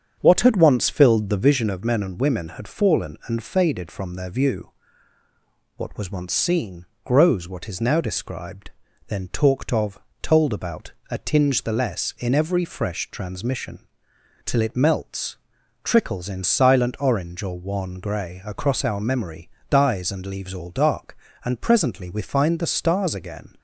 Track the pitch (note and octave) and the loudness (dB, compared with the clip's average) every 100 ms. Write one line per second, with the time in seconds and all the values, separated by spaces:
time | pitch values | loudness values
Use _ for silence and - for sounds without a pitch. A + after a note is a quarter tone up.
0 | _ _ D#3 F3+ B3 A3 D#3+ B2 - - | _ _ 4 6 4 6 6 6 0 6
1 | C3+ A2+ G2+ G2+ B2 C3 A2 F#2 A2 A2+ | 6 6 2 2 4 4 0 -2 -2 -2
2 | F#2+ F#2 C#3+ A2 E2 - G#2 - G3+ C#3+ | -4 -2 -2 -2 -6 -10 -14 0 2 2
3 | D#2+ D#2 - A#2 - F#3+ F3+ G2+ E2+ - | 0 -10 -6 -6 -2 0 2 0 -8 -8
4 | F#2+ F2+ F#2 G#2+ C#3 F#2 - _ _ _ | -6 -6 -6 0 0 -2 -10 _ _ _
5 | _ _ _ _ _ _ _ - G2+ - | _ _ _ _ _ _ _ -10 -8 -6
6 | F#2 F#2+ F2+ - - F3 G#2+ F2 - _ | -6 -6 -4 -4 0 -2 -2 -12 -16 _
7 | - B2+ E3+ G#2 E2+ F#2 - F2 A#2 D#3 | 2 4 4 2 -4 -10 -10 -4 0 0
8 | A#2+ - - F2 F2 F#2+ - - _ _ | -2 -8 -8 -10 -10 -12 -16 -18 _ _
9 | - G2+ F2+ - C#3+ C3+ - A#2+ G#2+ - | -8 -6 -4 2 2 2 -2 -2 -2 -6
10 | _ _ - D#3+ D3+ G#2 F2 E2 - _ | _ _ 2 2 4 -2 -6 -8 -14 _
11 | _ A#2+ - D3+ D3 B2+ - A2 A2+ E2 | _ -8 0 2 4 0 -2 -2 -2 -4
12 | - - A#2+ C#3 D#3+ F3+ F3 - G#2 E2+ | -10 -4 0 0 2 -2 -2 -4 -4 -4
13 | - - F#2 F#2 A#2 C3 - F2+ _ _ | -10 -8 -8 -4 -4 -4 -8 -14 _ _
14 | _ _ _ _ - B2 A2 B2 D3 A2+ | _ _ _ _ -2 0 0 2 2 2
15 | - - - - _ _ _ _ - A#3 | -4 -10 -10 -12 _ _ _ _ 2 2
16 | - F#2+ F2 F#2+ F#2 - C3 C3 B2 - | 2 -6 -4 -4 -4 4 4 6 2 0
17 | C#3 A2 F2 F2 G2 F2+ F#2 G2+ F#2 F2+ | 0 0 -2 -6 -6 -6 -4 -4 -4 -6
18 | G2+ G#2 F2+ F#2 G2+ G2+ C#3+ C3 B2+ G2+ | -4 -4 -6 -10 -10 -2 -2 0 -2 -2
19 | G#2+ C3 F2+ D#2+ - - _ C#3 C#3 G2 | -2 -2 -4 -10 -16 -20 _ 2 2 0
20 | F2+ F#2+ F#2 G2 F2+ F#2 F2 G2+ D3+ F#2+ | -4 -6 -6 -8 -8 -8 -8 0 0 0
21 | - - - _ A#2+ B2+ - A#3 C#3 - | -10 -20 -20 _ -4 -4 2 2 2 -4
22 | F2+ G2+ G#2+ C#3 D#3 E3 E3+ - E3 F#3+ | -6 -6 -2 0 0 0 -2 -2 0 0
23 | F#3 G2+ F2+ D#2+ D#2+ - | -2 -4 -8 -14 -16 -20